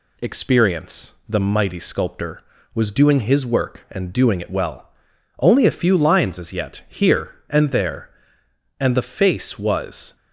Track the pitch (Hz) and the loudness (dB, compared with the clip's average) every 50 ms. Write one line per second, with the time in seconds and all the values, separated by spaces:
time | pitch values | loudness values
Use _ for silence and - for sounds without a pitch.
0 | _ _ _ _ 123 113 - - - - 127 123 113 101 85 80 78 - - - | _ _ _ _ -10 -6 -6 -6 0 2 4 4 4 4 0 -4 -8 -10 -12 -12
1 | - - _ _ _ - 107 101 98 98 104 107 104 95 90 85 - - - - | -12 -16 _ _ _ -4 -2 0 2 2 2 0 0 -2 -4 -6 -8 -6 -4 -4
2 | 92 87 - - 85 82 85 - _ _ _ _ _ _ _ 113 113 104 104 131 | -4 -4 -4 -8 -8 -8 -8 -12 _ _ _ _ _ _ _ -2 -2 -2 2 4
3 | 143 147 143 135 107 110 135 143 131 120 117 98 82 - - - - _ - 95 | 4 4 4 2 2 2 0 0 2 0 0 -2 -2 -4 -10 -20 -20 _ -8 -8
4 | 92 90 92 123 131 120 101 87 87 - 92 95 90 80 73 - - _ _ _ | -8 -4 0 2 2 2 2 0 -4 -4 -4 -2 -2 -4 -6 -10 -20 _ _ _
5 | _ _ _ _ _ _ _ - - 160 233 277 262 156 - - - 180 190 170 | _ _ _ _ _ _ _ 2 4 4 6 6 4 2 0 0 0 0 2 2
6 | 147 151 180 190 135 95 85 92 85 - 92 90 78 67 - - - - - - | 4 4 2 2 2 0 -4 -8 -10 -8 -6 -8 -8 -8 -10 -18 -20 -20 -4 0
7 | 196 190 113 - 78 - - _ _ _ 143 151 151 143 - 113 95 82 71 - | 2 2 2 0 -2 -10 -18 _ _ _ 0 0 2 2 0 0 -2 -2 -6 -8
8 | - _ _ _ _ _ _ _ _ _ _ _ _ _ _ _ 139 131 123 123 | -14 _ _ _ _ _ _ _ _ _ _ _ _ _ _ _ -2 0 0 0
9 | - - - - 196 196 131 95 - - - - 101 107 98 80 67 50 - - | -2 -4 -2 0 2 2 2 -2 -6 -8 -8 -4 -2 -2 -2 -2 -4 -6 -10 -10
10 | - - - _ _ _ | -10 -10 -12 _ _ _